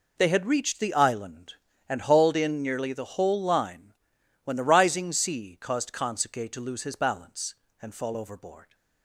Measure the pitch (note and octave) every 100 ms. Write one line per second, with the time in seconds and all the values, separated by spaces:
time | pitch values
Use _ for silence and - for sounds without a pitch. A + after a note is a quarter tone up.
0 | _ _ F3+ F#3 F#3+ D4 - - G#3+ D3
1 | C#3 A2 G2 E2 F2 - _ _ _ C3
2 | G#2 D3+ D#3+ D#3 D#3 D3+ C#3 C3 C3+ C3
3 | B2 - F#3+ G3+ F3+ E3 G2+ E2+ G2 _
4 | _ _ _ _ - B2+ B2+ E3+ F#3 E3
5 | F3+ D3+ - C#3 G2 F2 - B2 - -
6 | B2 A2 - - A2+ - B2 A#2+ D3 -
7 | C3+ F#2+ F2 - - - _ _ A2 -
8 | A#2 A2+ G#2 G#2 F2+ D#2 - _ _ _